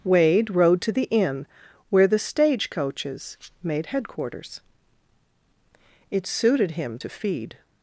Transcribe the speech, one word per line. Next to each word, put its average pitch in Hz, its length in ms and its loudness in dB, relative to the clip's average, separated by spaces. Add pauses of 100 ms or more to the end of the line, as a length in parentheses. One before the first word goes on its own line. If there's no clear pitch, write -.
Wade 185 460 4
rode 180 320 4
to 226 100 -2
the 254 200 -2
inn 143 340 0 (460)
where 190 160 6
the 208 120 2
stagecoaches 165 1160 -2 (240)
made 160 260 -4
headquarters. - 760 -8 (1500)
It 190 160 -4
suited 233 460 0
him 135 260 -6
to 113 120 -10
feed 139 480 -6 (260)